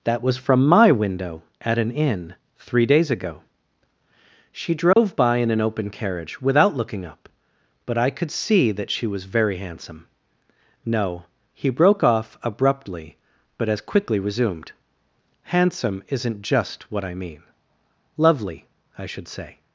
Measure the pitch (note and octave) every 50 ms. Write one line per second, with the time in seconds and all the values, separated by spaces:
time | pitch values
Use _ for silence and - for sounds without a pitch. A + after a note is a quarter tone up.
0 | _ A#2 A#2 B2 A#2+ C3 B2+ - - - C3+ B2+ C3 D3 E3+ G3+ A#3 G3+ C#3 G#2
1 | G#2 G2 F#2 F2 F#2 F2 D#2+ E2 _ _ _ _ - A#2 A#2 A#2 A2 A2+ A#2+ D3
2 | D#3 C#3+ G#2+ F2+ E2+ E2 F#2+ _ _ _ _ _ - - A#2+ A#2+ A#2+ A2+ C#3 D#3+
3 | E3+ C#3+ B2 F#2+ - E2+ D2+ - _ _ _ _ _ _ _ _ _ _ _ _
4 | _ _ _ _ _ _ _ _ _ _ _ - - - E3 D3+ - F3 G3 A3+
5 | A#3 G3 - - B2+ A#2+ A#2+ A#2+ A#2+ A2+ A2+ A2 A2 A2 A2 - G2+ G#2 - -
6 | A2+ G2 F#2 F2 E2 - - - B2+ C3+ C3 C#3+ E3+ G3+ D3+ C3+ A2+ - A2+ G2
7 | F2+ E2 - _ _ - _ _ _ _ _ _ _ _ _ _ _ - A#2 A#2
8 | A#2+ C3 B2+ - E3+ D3 - - - - A3 F#3+ C#3 A2 G2+ F#2+ G2+ - - -
9 | B2 G#2+ G2+ G2 F#2 F#2+ G2 A#2 A2 G#2 F#2+ F2+ G2 F2+ E2+ E2 - - D#2+ D#2+
10 | - _ _ _ _ _ _ _ _ _ _ _ _ _ _ _ _ A#2 A2+ A2
11 | G2+ F#2 F2 F2 F2 _ _ _ _ _ _ _ - C3+ A#2+ B2+ D#3+ G3 G#3 G#3
12 | D#3+ B2+ A2+ A2 A2 - - _ - A#2+ G#2 - C3 C#3 C3+ - - G#2+ F2+ E2
13 | D#2 D#2 _ _ _ _ _ _ _ _ _ - A#2 G#2+ G#2+ G#2 - - - G2+
14 | - - A2 G2+ F#2+ G#2 G2+ A#2 B2 G#2 F2 D#2+ - - - _ _ _ _ _
15 | _ _ _ _ _ _ _ _ _ - - F3+ F3+ F3+ - - - A2 G2 F#2+
16 | F#2+ - C#3 A#2+ A#2+ A#2+ A2 G2+ G2+ - C#3 A#2+ G2+ - - - - _ A2 G2+
17 | F#2+ F#2 F2 F#2 F#2 E2+ D2+ D2+ _ _ _ _ _ _ _ _ _ _ _ _
18 | _ _ _ - D#3 D#3+ D#3+ C3 G#2+ F#2 D#2+ - _ _ _ _ _ _ _ -
19 | F#2+ F#2+ - - F2 - - - F2 D2 - _ _ _